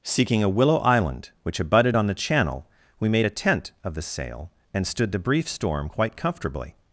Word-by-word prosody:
Seeking 120 -4 +2
a 100 - +3
willow 130 +11 +4
island 110 - +2
which - - -5
abutted 115 +7 +4
on 110 -2 +3
the 100 - -1
channel, 100 - 0 0.3
we 110 - 0
made 110 0 +3
a 105 - +2
tent - - 0
of - - -7
the 80 - -7
sail 65 +7 -8 0.2
and 95 -2 -1
stood 115 +1 -1
the 105 - -1
brief 145 - 0
storm 75 -1 -3
quite 75 - -2
comfortably. - - -5
105 Hz, 200 wpm, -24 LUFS, 85-120 Hz, 0.3 s, willow